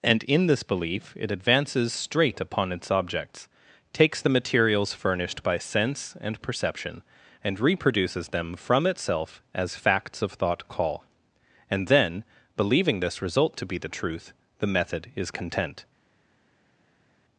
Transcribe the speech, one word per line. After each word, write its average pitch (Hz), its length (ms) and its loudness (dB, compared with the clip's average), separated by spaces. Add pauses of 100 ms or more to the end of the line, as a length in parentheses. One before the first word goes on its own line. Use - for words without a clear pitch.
And 113 200 2
in 160 240 2
this 147 160 2
belief 87 520 -4
it 101 160 -6
advances 120 600 2
straight - 480 -2
upon 92 300 -2
its 90 180 -8
objects, 87 580 -2 (460)
takes - 280 4
the - 80 2
materials 113 640 2
furnished 90 500 -2
by 87 140 0
sense 113 640 -2
and 107 200 -6
perception, - 640 -6 (400)
and 98 160 -2
reproduces 107 680 2
them 85 260 -4
from 135 320 2
itself 85 540 -2 (120)
as 92 220 -2
facts - 460 0
of 101 100 -2
thought; - 360 -2
call 78 380 -4 (640)
and 98 180 -2
then, 104 360 4 (340)
believing 123 420 2
this 87 220 -2
result 131 360 0
to - 80 -6
be 92 120 -6
the - 100 -6
truth, - 460 -8 (260)
the 107 80 -2
method 90 480 -2
is 92 160 -6
content. 85 540 -6 (1500)